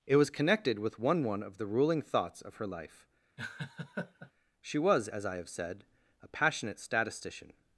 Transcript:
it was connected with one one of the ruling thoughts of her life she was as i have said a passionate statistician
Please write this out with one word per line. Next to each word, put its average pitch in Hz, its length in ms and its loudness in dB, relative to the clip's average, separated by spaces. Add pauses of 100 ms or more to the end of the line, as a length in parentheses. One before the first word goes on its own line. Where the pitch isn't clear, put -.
it 135 100 4
was 143 140 8
connected 147 500 2
with 107 200 -4
one 135 240 2
one 104 200 -2
of 98 140 -12
the 110 100 -6
ruling 143 340 2
thoughts 95 400 0
of - 140 -16
her 110 100 -6
life 85 420 -10 (1500)
she - 180 -4
was 151 300 4
as 104 200 -6
i 92 100 -2
have 87 140 -8
said 92 340 -8 (380)
a - 80 -20
passionate 139 500 -2
statistician - 760 -4 (240)